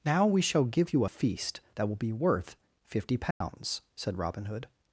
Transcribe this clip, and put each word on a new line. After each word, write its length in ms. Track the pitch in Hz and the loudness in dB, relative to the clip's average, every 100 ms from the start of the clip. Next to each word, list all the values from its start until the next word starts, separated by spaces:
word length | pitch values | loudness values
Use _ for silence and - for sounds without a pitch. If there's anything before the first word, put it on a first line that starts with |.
"Now 220 | 147 165 | 2 4
we 160 | 208 196 | 4 4
shall 220 | 175 160 | 2 2
give 280 | 127 139 170 | 2 2 2
you 120 | 143 | 2
a 60 | 98 | 2
feast 520 | - 127 - - - _ | 2 -2 0 -8 -10 _
that 140 | - 104 | -4 -2
will 80 | 104 | -2
be 160 | 113 | -4
worth 440 | 110 170 98 - - _ _ | 0 2 0 -2 -16 _ _
fifty 320 | _ 113 - 123 | _ -6 -2 -2
pounds," 680 | - - 82 - - - _ - | -2 -4 -8 -8 -10 -10 _ -8
said 200 | - 92 | -6 -2
Robin 280 | 87 104 | -4 -4
Hood. 240 | 104 107 131 _ _ | -8 -8 -12 _ _